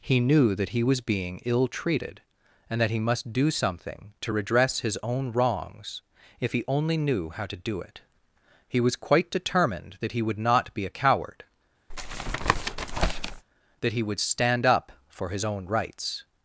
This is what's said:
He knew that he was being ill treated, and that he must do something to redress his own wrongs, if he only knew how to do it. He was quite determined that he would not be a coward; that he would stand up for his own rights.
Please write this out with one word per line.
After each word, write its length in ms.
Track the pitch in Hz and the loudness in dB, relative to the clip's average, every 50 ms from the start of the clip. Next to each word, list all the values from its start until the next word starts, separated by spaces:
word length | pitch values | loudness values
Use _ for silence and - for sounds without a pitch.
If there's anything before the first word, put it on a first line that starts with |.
| - | 0
He 160 | - 135 123 | 2 2 2
knew 360 | 120 127 151 156 131 107 98 | 4 4 6 6 6 4 4
that 140 | 95 98 92 | 0 -2 -2
he 120 | 101 117 | 0 0
was 180 | 117 131 135 127 | 2 2 2 0
being 440 | - - 104 95 90 87 90 - - | 0 -2 -2 0 -2 -4 -8 -6 -4
ill 220 | 120 120 123 131 | 0 2 2 2
treated, 560 | 123 - - - 170 165 - - - - - _ _ _ _ _ _ _ _ _ | 0 -2 -4 -2 -2 -2 -2 -4 -6 -12 -14 _ _ _ _ _ _ _ _ _
and 140 | _ 113 117 | _ 0 0
that 80 | 117 104 | 0 2
he 80 | 113 | 2
must 340 | 110 110 117 120 - - 120 | 0 0 0 0 -2 -4 -4
do 200 | 104 127 139 156 | 0 2 2 2
something 640 | 151 - 123 101 90 87 - - - - - 104 - _ | 2 0 -2 -2 -2 -4 -10 -12 -12 -12 -16 -20 -14 _
to 120 | - - | -4 -2
redress 480 | 113 107 101 - 113 120 131 131 - - | -2 -2 0 2 4 4 4 4 0 -4
his 180 | - 113 101 - - | -4 -4 -4 -4 -4
own 260 | 117 123 131 135 127 | -4 -2 -2 -4 -2
wrongs, 720 | 110 120 127 123 107 87 - - - 104 107 - - - _ _ _ _ - - - _ | 2 2 2 2 2 -2 -4 -8 -12 -16 -16 -14 -16 -16 _ _ _ _ -20 -20 -6 _
if 140 | 123 120 - | -4 -2 0
he 100 | 120 - | -2 -2
only 300 | - 135 147 156 160 165 | 0 0 0 0 0 0
knew 320 | 160 151 143 131 98 82 78 | 0 2 0 0 0 -2 -4
how 180 | - - 104 95 | -6 -8 -8 -8
to 80 | - | -8
do 260 | 90 - 117 104 87 | -8 -6 -6 -4 -4
it. 180 | - - _ - _ _ _ _ _ _ _ _ _ _ _ _ _ | -6 -10 _ -20 _ _ _ _ _ _ _ _ _ _ _ _ _
He 140 | _ - 123 | _ 0 2
was 160 | 117 123 - | 2 2 0
quite 340 | - - - 143 165 180 _ | -2 0 2 4 4 4 _
determined 680 | - 185 _ - - 185 175 131 92 80 - - - - | -6 -6 _ 0 2 2 2 2 -2 -6 -10 -14 -8 -6
that 120 | - 107 | -6 -4
he 100 | 117 120 | -2 -2
would 160 | 110 110 107 104 | -2 -2 -2 0
not 360 | 113 117 120 123 - - _ | 2 4 4 2 2 -2 _
be 120 | 101 98 | -6 -6
a 40 | 92 | -6
coward; 540 | _ - 139 139 123 92 - - - _ - _ _ _ _ _ _ _ _ _ - - - - - - - - - - - - - - - - - - - - - - - - - - - - - - _ _ _ _ _ _ _ _ | _ 0 2 2 2 2 0 -8 -12 _ -20 _ _ _ _ _ _ _ _ _ -12 -12 -10 -10 -10 -8 -6 -6 -6 -2 0 0 0 0 -2 -8 -8 -8 -8 -6 2 2 4 4 4 -2 -6 -6 -10 -14 _ _ _ _ _ _ _ _
that 140 | - 120 107 | -2 0 2
he 80 | 120 | 2
would 180 | 110 104 104 - | 0 0 -2 -2
stand 460 | - - - - 120 120 123 123 120 | -2 -4 0 2 4 4 4 4 6
up 260 | 127 120 80 - - - _ _ _ | 6 6 6 2 -4 -20 _ _ _
for 220 | - - 98 90 | -8 -6 -4 -4
his 160 | 98 98 107 | -2 -2 -2
own 200 | 107 104 98 92 | -2 -2 -4 -2
rights. 600 | 87 104 113 92 - - - - - - - - _ _ _ | -2 -2 -2 -2 -4 -10 -8 -8 -8 -8 -8 -14 _ _ _